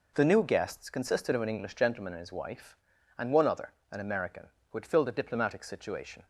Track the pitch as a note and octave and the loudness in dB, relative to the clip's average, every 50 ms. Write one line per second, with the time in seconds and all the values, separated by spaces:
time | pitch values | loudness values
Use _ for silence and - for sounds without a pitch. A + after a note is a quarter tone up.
0 | _ _ _ - C#3+ D#3 F#3+ A3 F#3+ C3+ A2+ F2 E2+ - - - - - - C3 | _ _ _ 4 6 6 6 6 6 4 2 2 2 0 -6 -14 -16 -10 -8 -6
1 | B2+ - - - - - C#3 A#2+ A2+ A2 A2 G2+ G2 G2+ - - B2 A#2+ A#2 G2+ | -2 0 -2 -2 0 0 0 0 0 -2 -2 -4 -6 -10 0 2 2 2 2 -2
2 | G2+ F#2 F2+ E2+ F2 E2+ F#2 F2 C#2+ D#2+ A#2 - - - - _ _ _ _ _ | -8 -8 -8 -10 -10 -8 -8 -8 -8 -8 -10 -12 -16 -20 -20 _ _ _ _ _
3 | _ _ _ - A#2 B2 C3+ D#3 D#3 C3 F2 - - - _ _ _ _ - G2+ | _ _ _ -8 -4 4 4 6 6 6 2 0 -6 -14 _ _ _ _ -10 -8
4 | G2 G#2 G#2 F#2+ F2+ F2 - F2 E2+ - _ _ _ _ - A2 - - - E3 | -6 -4 -4 -4 -4 -6 -8 -14 -18 -20 _ _ _ _ -10 -10 -6 2 2 4
5 | C#3+ B2 G#2+ - B2+ - B2 A#2 A2+ G#2 - - - - G2+ - - A2 F#2+ C#2 | 4 4 -2 -6 -6 -4 -2 -2 -2 -2 -2 -8 -12 -14 -14 -12 -8 -8 -8 -8
6 | C2+ - - - - | -8 -12 -16 -18 -18